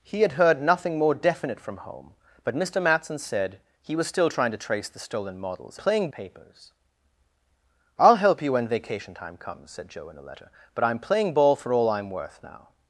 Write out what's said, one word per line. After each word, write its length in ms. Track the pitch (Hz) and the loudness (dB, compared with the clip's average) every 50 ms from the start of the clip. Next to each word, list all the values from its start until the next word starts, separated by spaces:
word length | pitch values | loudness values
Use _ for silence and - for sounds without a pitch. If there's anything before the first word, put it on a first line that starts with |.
| _ | _
He 180 | - - 208 | -10 0 0
had 120 | 214 185 135 | 0 0 4
heard 280 | 170 175 165 160 135 | 4 4 4 4 4
nothing 360 | 143 160 180 175 - 180 160 | 4 2 2 2 2 -4 -2
more 180 | 156 156 156 143 | 2 2 2 0
definite 440 | 147 - 175 160 - - 139 107 - | 2 0 0 0 0 -6 -8 -8 -8
from 180 | - - 101 | -10 -14 -14
home, 380 | 92 - - - 65 67 69 - _ _ _ _ _ _ | -12 -14 -16 -16 -16 -18 -20 -20 _ _ _ _ _ _
but 120 | 123 113 | -4 -2
Mister 260 | 147 185 180 - 196 | -2 -4 -2 -2 0
Matson 380 | 180 165 160 160 - - 156 143 | 2 4 2 2 0 -8 -12 -12
said 400 | - - 120 101 95 95 98 - _ _ _ _ | -8 -6 -4 -4 -4 -4 -6 -14 _ _ _ _
he 140 | _ - 151 | _ -6 -4
was 120 | 165 165 | -4 -4
still 220 | - - 190 170 156 | -2 2 2 2 2
trying 220 | - - 127 117 | 4 2 0 0
to 60 | 110 | 0
trace 320 | 101 - - 110 104 101 - | -6 -6 -6 -6 -6 -6 -10
the 100 | _ - | _ -16
stolen 400 | - - - 110 101 98 92 95 | -12 -8 -8 -6 -6 -8 -10 -8
models 380 | 95 92 92 - 60 - - | -8 -8 -8 -10 -14 -18 -18
playing 340 | - - 196 214 220 196 156 | -2 -2 0 0 0 -2 -4
papers. 600 | - - 101 90 _ - - - _ _ - _ _ _ _ _ _ _ _ _ _ _ _ _ _ _ _ _ _ _ _ _ _ _ _ _ _ - | -6 -12 -14 -14 _ -20 -20 -20 _ _ -20 _ _ _ _ _ _ _ _ _ _ _ _ _ _ _ _ _ _ _ _ _ _ _ _ _ _ 6
"I'll 180 | 165 208 240 | 8 8 8
help 260 | 190 196 202 165 - | 8 4 2 2 2
you 100 | 156 143 | 0 0
when 140 | 131 123 120 | 0 0 0
vacation 480 | 110 120 107 - - 113 98 - - 92 | 0 -2 -4 -4 -6 -8 -8 -8 -14 -16
time 240 | - 87 85 87 - | -14 -14 -16 -16 -14
comes," 320 | - 95 87 71 69 - | -14 -14 -14 -14 -16 -18
said 180 | - - 87 90 | -16 -16 -16 -14
Joe 220 | - 85 76 82 | -14 -16 -16 -16
in 60 | 80 71 | -16 -16
a 80 | 69 | -16
letter. 240 | 69 69 - - - _ _ - _ _ | -16 -18 -18 -20 -20 _ _ -20 _ _
"But 100 | 120 117 | -2 -2
I'm 140 | 117 117 117 | -2 -2 -4
playing 340 | - - 196 220 214 185 | -2 -2 0 0 0 0
ball 220 | 143 147 143 143 143 | 2 4 4 4 4
for 180 | - - 123 | 2 -2 -2
all 160 | 123 120 117 113 | 0 2 2 2
I'm 220 | 107 101 101 101 | 0 -2 -6 -8
worth 280 | 95 87 73 - - - | -8 -10 -10 -10 -14 -20
now." 260 | - 73 85 101 - _ _ _ _ | -20 -20 -20 -20 -20 _ _ _ _